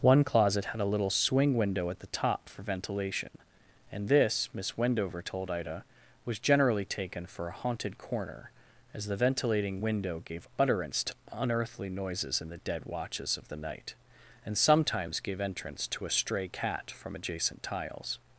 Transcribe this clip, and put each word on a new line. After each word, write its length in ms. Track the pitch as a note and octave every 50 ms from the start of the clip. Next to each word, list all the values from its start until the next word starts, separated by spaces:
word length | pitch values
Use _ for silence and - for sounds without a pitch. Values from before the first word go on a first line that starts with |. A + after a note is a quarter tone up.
One 220 | - B2+ C3 D3 C#3
closet 420 | - - A2+ G#2 G2+ G2+ G#2 - -
had 100 | - A2
a 40 | G2+
little 260 | G2+ G#2 G#2 G2+ F#2+
swing 420 | - - - - C3 C3 C#3+ D3 C3
window 380 | A#2 G#2+ G2 F#2+ F#2+ F2 F2
at 80 | F2+ -
the 80 | -
top 420 | - - - - B2 A2 - _ -
for 140 | - - G2+
ventilation, 680 | G#2+ F#2+ F#2 - - G2+ G2+ G2 G2 F#2+ - - - - - - _ _ _ - - _ - - - -
and 160 | G#2 G2+ G#2
this, 400 | C#3 D3 B2+ G#2+ - - - -
Miss 240 | - G#2+ F#2+ - -
Wendover 460 | - A#2 B2 B2 A2 G2+ F2+ - F2
told 300 | F2 - - F#2+ F#2+ F2+
Ida, 320 | F2 E2+ E2 D#2+ D#2+ F2 - _ - - - - - _ _
was 140 | B2 A2+ -
generally 460 | - - C#3+ C#3+ C#3 B2+ A2 G#2 G2
taken 420 | - - - F#2+ F2+ - F2+ F2
for 200 | - - - F2
a 80 | F2 -
haunted 440 | - - B2+ A#2 - - G2+ - -
corner, 500 | - - B2+ A2 F#2+ E2+ C2 A1 - - - - - - - - - - -
as 100 | G#2+ G2+
the 100 | G#2 G2+
ventilating 680 | G2 A#2+ C3 C3+ - - A#2+ A2 G#2 G2+ G2 F#2+ F#2+
window 400 | G#2 A2 G#2+ G#2 F#2+ F#2 E2+ E2 -
gave 220 | - E2 F2 - - -
utterance 460 | - C3+ C3+ A#2 F#2 E2 D2 - - -
to 100 | - - - _ - -
unearthly 520 | G#2+ B2 A#2+ A#2 A#2 A2+ A2 - - G2 F#2+
noises 500 | F#2 G2 G2 F#2 F2+ - - C#2 - -
in 80 | -
the 140 | D#2+ E2+ E2+
dead 220 | - G2 E2+ E2 C2+
watches 520 | - F2 E2 E2 - - - C#2 - -
of 120 | D#2+ - -
the 120 | D#2 D2+
night, 320 | D2+ D#2 - - - - - _ _ _ - - - - - - -
and 120 | G#2 G#2+
sometimes 640 | - - - D3+ D#3+ D3+ - - G2+ F2 E2 E2 -
gave 220 | - - F#2+ F#2
entrance 440 | G2 G2 F#2 - - D2+ C#2 - -
to 180 | - - - G2
a 40 | E2+
stray 380 | - - - - A2+ G2 F#2+
cat 460 | F2 - - - A2 - - - - -
from 180 | - - F2+ F2
adjacent 480 | F2 - - E2+ E2 - - - -
tiles. 580 | - - G#2 F#2 D#2+ D#2 - - - - - - _ _ -